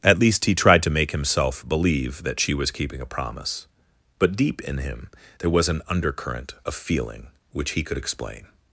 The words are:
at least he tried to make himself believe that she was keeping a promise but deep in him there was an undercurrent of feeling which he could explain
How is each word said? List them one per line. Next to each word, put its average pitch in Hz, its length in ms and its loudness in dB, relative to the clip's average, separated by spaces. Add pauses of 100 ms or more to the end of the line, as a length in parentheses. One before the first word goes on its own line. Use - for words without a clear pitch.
at 98 160 6
least 113 260 4
he 101 100 4
tried 87 280 8
to - 60 0
make 76 220 0
himself 69 560 -2
believe 71 560 0
that 65 160 -6
she - 140 -2
was 69 180 -2
keeping 65 300 -6
a 62 40 -8
promise - 640 -8 (500)
but 92 180 2
deep 117 260 0
in 69 180 -6
him 64 300 -8 (300)
there 85 100 2
was 85 180 4
an 85 200 0
undercurrent 69 680 -4 (100)
of - 100 -4
feeling 55 520 -4 (240)
which 71 200 -4
he - 120 -2
could - 140 -6
explain 55 500 -8 (260)